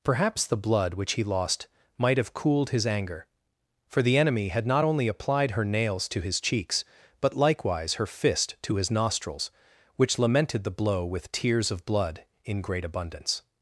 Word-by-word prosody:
Perhaps 215 +4 +2
the 120 - 0
blood 105 -4 +1
which 100 0 -1
he 115 - -1
lost 95 -3 -1 0.3
might 125 +2 +3
have 120 -5 0
cooled 145 -3 +1
his 120 -3 +1
anger: 100 -5 -3 0.6
for 135 - +2
the 125 +1 +5
enemy 130 -9 +3
had 115 +4 -2
not 135 +5 +4
only 155 -6 +2
applied 140 +6 0
her 115 - 0
nails 105 -2 0
to - - -2
his 90 -6 -1
cheeks, - - 0 0.4
but 135 - +1
likewise 135 - +2
her - - -2
fist - - +1
to 110 - -2
his 95 -2 0
nostrils, 110 -3 -1 0.5
which 130 -2 +3
lamented 120 0 +3
the - - -4
blow 95 -1 -1
with 90 +1 -7
tears 115 -4 +1
of 90 -4 -6
blood 100 -7 -2 0.2
in 100 -2 -4
great 90 -1 -4
abundance. 85 0 -4
110 Hz, 180 wpm, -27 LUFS, 95-130 Hz, 0.6 s, the